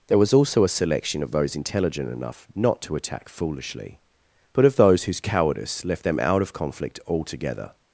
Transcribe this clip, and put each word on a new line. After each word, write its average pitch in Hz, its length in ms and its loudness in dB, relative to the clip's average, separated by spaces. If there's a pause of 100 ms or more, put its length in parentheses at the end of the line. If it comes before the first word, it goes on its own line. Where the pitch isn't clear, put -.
There - 100 4
was 101 160 4
also 135 300 4
a 92 60 4
selection 78 540 -2
of 71 100 -6
those 73 240 -2
intelligent 76 540 -4
enough 60 460 -12
not 110 260 0
to 78 140 -8
attack - 320 -8
foolishly, 65 720 -10 (540)
but 131 120 6
of 135 100 6
those 95 280 8
whose 92 160 -4
cowardice 78 640 -2
left 90 200 -4
them 82 140 0
out 87 240 2
of 95 100 -4
conflict - 540 -8
altogether. 69 680 -6 (220)